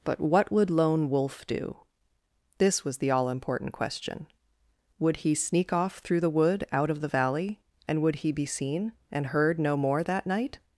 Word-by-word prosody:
But - - -2
what 180 +6 +3
would 210 -3 +4
Lone 160 -2 +3
Wolf 135 0 -1
do? - - -5 0.8
This 195 -3 +4
was 135 -2 -4
the 135 - 0
all 130 -1 +2
important 125 +1 -4
question. - - -6 0.7
Would 160 -1 +2
he 155 -2 +1
sneak 175 +4 +1
off 175 +2 0
through 175 -2 0
the 170 - +3
wood 160 +5 +2
out 145 +4 +2
of 150 -1 -3
the 150 - -3
valley, 145 +11 0 0.3
and 155 0 0
would 160 -1 +2
he 155 +2 -1
be 145 0 -2
seen 155 +11 -3 0.2
and 145 -1 -3
heard 155 +4 +2
no 145 -2 +1
more 140 +3 +1
that 185 +2 -2
night? 220 +9 -2
155 Hz, 190 wpm, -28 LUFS, 140-175 Hz, 0.8 s, would